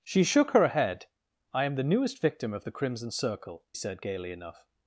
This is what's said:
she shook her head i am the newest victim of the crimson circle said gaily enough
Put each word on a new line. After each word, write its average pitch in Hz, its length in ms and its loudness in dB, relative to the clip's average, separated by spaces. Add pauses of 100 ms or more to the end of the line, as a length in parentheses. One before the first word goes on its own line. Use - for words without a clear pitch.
she 190 200 4
shook 285 280 4
her 190 180 6
head 110 360 -2 (480)
i 131 120 0
am 143 100 -4
the 131 80 -2
newest 214 380 2
victim 127 320 0
of 101 100 -8
the 110 80 -6
crimson 120 400 -6
circle 101 600 -6
said 95 300 -8
gaily 92 300 -6
enough 87 340 -14 (220)